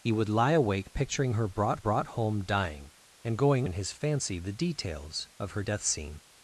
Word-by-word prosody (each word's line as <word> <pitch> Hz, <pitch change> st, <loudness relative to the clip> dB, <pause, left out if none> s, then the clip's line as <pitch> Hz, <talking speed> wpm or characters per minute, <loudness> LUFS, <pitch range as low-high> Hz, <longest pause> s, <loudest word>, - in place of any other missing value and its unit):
He 115 Hz, -, +2 dB
would 110 Hz, -1 st, +1 dB
lie 115 Hz, +8 st, +5 dB
awake 100 Hz, -12 st, +2 dB
picturing 140 Hz, -2 st, 0 dB
her 110 Hz, +1 st, +1 dB
brought 105 Hz, +1 st, 0 dB
brought 105 Hz, 0 st, 0 dB
home 105 Hz, -3 st, -1 dB
dying 85 Hz, -8 st, -2 dB, 0.3 s
and 115 Hz, -1 st, -2 dB
going 140 Hz, -1 st, +5 dB
in 90 Hz, -, -2 dB
his 95 Hz, 0 st, -4 dB
fancy 140 Hz, -11 st, -1 dB
the 100 Hz, +4 st, -6 dB
details 80 Hz, -, -4 dB
of 100 Hz, -2 st, -7 dB
her 105 Hz, -, -3 dB
death 105 Hz, +1 st, -3 dB
scene. 75 Hz, -1 st, 0 dB
105 Hz, 195 wpm, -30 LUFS, 95-120 Hz, 0.3 s, lie